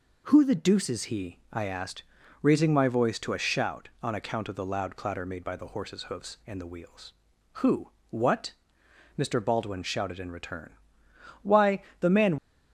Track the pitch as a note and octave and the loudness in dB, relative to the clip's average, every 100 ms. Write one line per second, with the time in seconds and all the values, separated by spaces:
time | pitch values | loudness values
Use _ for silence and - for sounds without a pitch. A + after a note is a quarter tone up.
0 | _ _ - D4+ C4+ G3+ F3+ G3+ - A#2 | _ _ 6 6 8 4 4 2 2 -6
1 | - G#2+ F2+ - _ A2+ G2+ F#2 F#2+ - | -4 -6 -6 -12 _ -6 -4 -6 -8 -12
2 | - _ - - C#3+ D3+ D#3+ D3 C3+ B2 | -20 _ -20 0 4 4 4 4 4 4
3 | A#2 G#2 - F#2 - - G#2+ C#2 - _ | 0 0 -4 -4 -2 -2 -2 -6 -18 _
4 | B2 G#2 - A#2 G#2 G2+ F#2+ G2 F#2 - | -6 -6 -6 -6 -6 -6 -4 -4 -4 -6
5 | G#2 G2 F2+ F#2 F2 F2+ F2 G#2+ F#2 - | -6 -6 -6 -8 -8 -10 -10 -10 -10 -12
6 | - - - - - G2 F2 F2 E2 - | -12 -12 -12 -18 -12 -12 -10 -14 -16 -20
7 | - _ _ _ _ - C4 C3 - _ | -20 _ _ _ _ -2 0 0 -4 _
8 | _ G#2+ B2+ G#3+ - _ _ _ _ _ | _ 0 0 0 -6 _ _ _ _ _
9 | _ - C#3 B2+ G#2+ A#2 G2+ F#2 F2+ A#2 | _ -6 -2 0 0 0 -2 -8 -6 -4
10 | F#2+ F2+ F2+ E2+ - E2+ D#2 _ _ _ | -6 -6 -12 -12 -12 -12 -12 _ _ _
11 | _ _ - - G3+ G#3 G3+ G3 - _ | _ _ -20 -12 4 6 6 2 -8 _
12 | F3 G3+ G#3 D3+ _ _ _ | 4 6 4 0 _ _ _